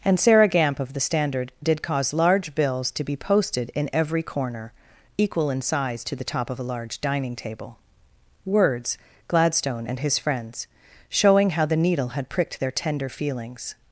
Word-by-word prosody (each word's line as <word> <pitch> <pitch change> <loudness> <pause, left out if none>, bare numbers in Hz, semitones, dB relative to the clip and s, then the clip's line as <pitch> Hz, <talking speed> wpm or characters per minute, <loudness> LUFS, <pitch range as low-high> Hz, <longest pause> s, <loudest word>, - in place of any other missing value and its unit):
And 190 -2 +3
Sarah 220 +1 +8
Gamp 160 -7 +2
of 135 0 -5
the 140 - -5
Standard 135 -3 -1
did 155 0 0
cause 140 -6 0
large 165 0 +2
bills 130 -4 0
to 150 - -4
be 145 0 -4
posted 185 - 0
in 145 0 -1
every 160 +1 0
corner, 120 -7 -6 0.4
equal 170 -8 0
in 130 0 -3
size 130 -4 -2
to - - -4
the 130 - -7
top 125 -1 -4
of 130 - -6
a 130 - -5
large 120 -2 -6
dining 140 -3 -2
table, 110 -2 -10 0.7
words, 180 - +2 0.3
"Gladstone 165 -8 +2
and 125 +2 -5
his 145 +1 +1
Friends," 120 -6 -4 0.4
showing 200 -1 +6
how 160 -2 +1
the 160 +1 0
needle 160 -6 +1
had 135 0 -5
pricked 175 -2 -3
their 130 - -1
tender 145 0 -3
feelings. 125 -4 -6
140 Hz, 175 wpm, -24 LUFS, 125-165 Hz, 0.7 s, Sarah